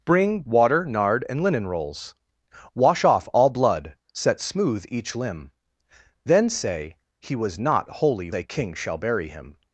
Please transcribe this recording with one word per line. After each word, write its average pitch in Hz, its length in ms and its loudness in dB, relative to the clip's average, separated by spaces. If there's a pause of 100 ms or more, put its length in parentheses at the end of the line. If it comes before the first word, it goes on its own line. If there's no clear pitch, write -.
Bring 190 440 2
water, 117 360 4
nard, 110 460 0
and 143 140 -4
linen 135 240 0
rolls! 78 480 -8 (580)
Wash 147 320 4
off 117 280 4
all 131 180 6
blood, 98 420 0 (200)
set - 260 0
smooth 131 500 -2
each 120 280 -8
limb! 87 340 -8 (760)
Then 208 240 4
say: 80 460 -6 (240)
"He - 160 -8
was 104 240 -4
not 127 300 0
wholly 101 440 -2
a 92 100 -4
king 104 320 -6
shall 82 220 -6
bury 98 320 -4
him." 73 300 -18 (160)